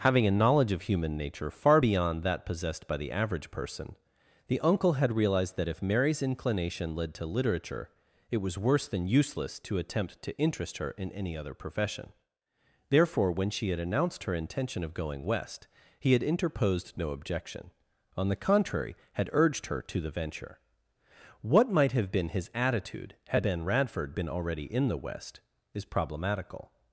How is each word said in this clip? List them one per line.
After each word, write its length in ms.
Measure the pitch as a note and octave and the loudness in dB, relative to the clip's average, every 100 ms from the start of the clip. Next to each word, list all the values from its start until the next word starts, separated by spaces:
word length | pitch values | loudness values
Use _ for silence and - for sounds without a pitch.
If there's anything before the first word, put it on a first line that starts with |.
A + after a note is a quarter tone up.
Having 240 | C3 B2+ | 6 6
a 60 | G#2 | 6
knowledge 400 | G2+ A2+ D3 A#2 | 6 6 6 4
of 100 | F2+ | 0
human 340 | - F#2 D#2+ | 0 0 0
nature 360 | D2+ D2 - D2+ | -2 -6 -6 -8
far 280 | - D3 D3+ | 2 6 6
beyond 460 | B2 F#2+ F2 E2 | 6 4 2 0
that 240 | F2+ F2 - | -2 -2 -4
possessed 400 | E2+ E2+ E2 - | -4 -4 -6 -6
by 100 | D2 | -4
the 140 | C#2+ | -4
average 400 | D#2 G#2+ E2+ - | -4 -2 -4 -6
person, 460 | - C#2 - - - _ _ _ _ - | -8 -8 -8 -12 -14 _ _ _ _ -4
the 140 | C3 | 0
uncle 320 | D#3+ G3 F3+ | 2 4 2
had 240 | C3+ C3+ A2 | 2 2 4
realized 400 | G#2 F#2+ F#2 - | 4 4 0 -2
that 100 | E2 | -4
if 160 | D#2+ | -2
Mary's 400 | F#2+ A2 C#3+ D3+ | 0 2 2 0
inclination 720 | C3+ B2+ B2+ G2+ F2 - E2 | -2 -2 -2 0 -2 -2 -4
led 180 | D#2+ E2 | -2 -4
to 120 | - D#2+ | -6 -4
literature 640 | G#2 C3 F2 - A#1 - _ _ _ _ | 0 0 0 -4 -10 -10 _ _ _ _
it 60 | A2+ | -2
was 200 | F#2+ F2 | -2 -2
worse 300 | A2 C#3+ - | 2 2 2
than 220 | F#2+ F2+ | -2 2
useless 500 | B2+ C#3+ - C#2 - | 2 2 -4 -8 -8
to 180 | - G2 | -4 -4
attempt 460 | E2 A2+ F2+ - | -2 -4 -4 -8
to 160 | - - | -10 -2
interest 380 | D#3 - E2+ - | -2 -2 -8 -6
her 160 | C#2+ | -8
in 180 | - F#2 | -6 -8
any 260 | G2+ F#2+ D#2 | -6 -6 -6
other 160 | D2 | -8
profession. 600 | - - - G#2 - - _ _ _ _ _ _ _ _ | -10 -8 -4 -4 -4 -14 _ _ _ _ _ _ _ _
Therefore, 420 | C#3+ E3 - F#2+ | 4 4 4 2
when 180 | E2+ G2 | 2 0
she 200 | - G2+ | 0 -2
had 100 | E2+ | -2
announced 420 | E2+ A2+ F3 - | 0 0 -2 -4
her 120 | - | -4
intention 500 | F2 D#2+ - C3 - | -2 -2 -4 -4 -4
of 100 | E2 | -6
going 300 | E2+ D#2 C#2+ | -4 -4 -4
West 420 | D#2 A2+ - - - _ _ _ | -4 -4 -4 -14 -20 _ _ _
he 140 | C3+ | 2
had 100 | B2 | 4
interposed 720 | A#2+ F3 E3 - G#2 F2+ - - | 4 0 -2 0 2 2 -2 -6
no 140 | D#2+ | -4
objection; 640 | C#2 - E2+ - - E2+ _ _ _ _ - | -4 -4 -6 -6 -14 -14 _ _ _ _ -2
on 120 | F#2+ | 0
the 140 | G2 | 0
contrary 520 | - G#2+ - E2 A1+ - _ | 2 2 2 -2 -4 -10 _
had 140 | - F#2 | -4 -2
urged 340 | C#3+ D#3+ - - | 2 2 0 -6
her 160 | C2 | -6
to 180 | - F2 | -4 -4
the 120 | D#2 | -4
venture. 480 | D#2+ D#2 - - - _ _ _ _ _ - - - | -4 -6 -8 -14 -18 _ _ _ _ _ -20 -20 -12
What 320 | A2 D#3+ C4 | 4 4 6
might 180 | F3+ C3+ | 4 4
have 220 | A#2+ F#2+ | 2 2
been 160 | G2 E2 | 0 0
his 220 | F#2+ E2+ | -2 -4
attitude 640 | A#2 B2+ A#2 - G#2 F#2+ - - | -2 0 -2 -4 -12 -12 -18 -2
had 140 | - | 0
Ben 200 | G2+ F2 | 0 -2
Radford 520 | E2 A#2 C3+ - C#2+ | 0 0 0 -4 -4
been 140 | E2 E2 | -4 -2
already 360 | D#2+ E2+ D#2 D2 | -2 -2 -4 -2
in 140 | A#2+ C3+ | 0 0
the 100 | D2+ | -2
West 440 | C#2 - - - _ _ _ | -6 -10 -12 -20 _ _ _
is 100 | G#2 | -10
problematical. 840 | - G2 D2+ D2+ F#2 G#2 - - - _ _ | -4 -2 -2 -4 -4 -4 -8 -14 -16 _ _